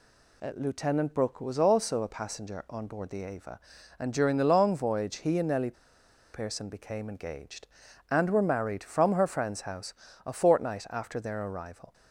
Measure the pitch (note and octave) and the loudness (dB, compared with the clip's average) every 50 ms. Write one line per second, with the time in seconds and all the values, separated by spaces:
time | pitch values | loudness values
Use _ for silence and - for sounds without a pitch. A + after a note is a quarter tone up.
0 | _ _ _ _ _ _ _ _ - C3 - - C#3 C#3 C3 - - D3 C#3+ D3+ | _ _ _ _ _ _ _ _ -10 -10 -8 -6 -6 -6 -6 -2 -2 0 2 2
1 | D#3 D3 - D3+ C3 B2 - - B2+ C3 B2+ C#3+ D#3+ F#3+ A3 A3+ A3 - C3+ A2+ | 0 0 2 2 2 2 0 -6 -8 -6 0 2 4 4 4 4 2 -2 -2 -2
2 | A2 G#2 - - A2 G#2 - - G#2+ G2 G2+ F2 - - A#2+ A2+ G#2+ G#2 A2+ G#2+ | -2 -4 -6 -8 -8 -8 -8 -10 -10 -10 -10 -10 -10 -10 -8 -8 -8 -8 -8 -10
3 | G2 F2+ - G2 F#2+ F#2+ G2 F2 - - B1 - _ - - - - - - _ | -8 -8 -8 -8 -8 -8 -10 -12 -12 -14 -14 -14 _ -20 -20 -20 -20 -20 -12 _
4 | B2+ B2+ A#2+ C3+ C#3+ C#3 C#3 C#3 C#3 D3 E3 F#3 G3+ G#3 F#3+ C#3+ C3 A#2 A2 G#2+ | -6 -2 2 4 4 4 4 4 6 6 6 6 6 4 2 0 0 0 0 0
5 | G#2 G2 - - - D#3 E3 F3 E3+ D#3+ C#3+ C3 B2+ A#2+ A#2 _ _ _ _ _ | -2 -2 -6 -4 -2 0 0 2 0 0 0 0 0 -2 -4 _ _ _ _ _
6 | _ _ _ _ _ _ - - A2+ G#2+ - - G#2+ G2+ G#2 G2 - - A2 G#2+ | _ _ _ _ _ _ -8 -6 -6 -6 -6 -6 -8 -8 -10 -12 -10 -8 -8 -6
7 | G#2+ G#2+ G2+ - - E2 D#2 C#2 C2+ - - - - _ _ - - - - - | -6 -8 -10 -8 -8 -8 -8 -8 -12 -14 -16 -18 -18 _ _ -20 -20 -20 -20 -20
8 | _ _ C3+ D3+ F3 F3 G3 G#3+ G3+ F3 C#3 A#2 A2 A2 G2+ G2 - - - D3+ | _ _ 2 2 4 4 4 4 4 4 2 2 2 0 -2 -4 -6 -4 2 4
9 | D#3+ F#3+ G3 F3+ G3 F3 - C#3 A#2+ G#2+ G#2 - - G2+ F#2+ F#2 - - - _ | 4 4 6 4 2 2 2 -2 -2 -2 -4 -8 -8 -8 -10 -8 -10 -14 -16 _
10 | - - - - _ C3+ B2+ - - F3 E3 - - B2+ G#2 G2 - - - A#2 | -20 -20 -20 -14 _ -12 -4 4 6 6 6 6 4 -4 -6 -8 -10 -6 -6 -6
11 | G#2+ - - B2 A2 A#2 G#2+ G#2+ G#2 G2 F#2+ F2+ E2+ F2 F2 - - - _ _ | -6 -6 -8 -6 -6 -4 -4 -4 -4 -4 -6 -8 -8 -10 -14 -18 -20 -20 _ _
12 | _ _ | _ _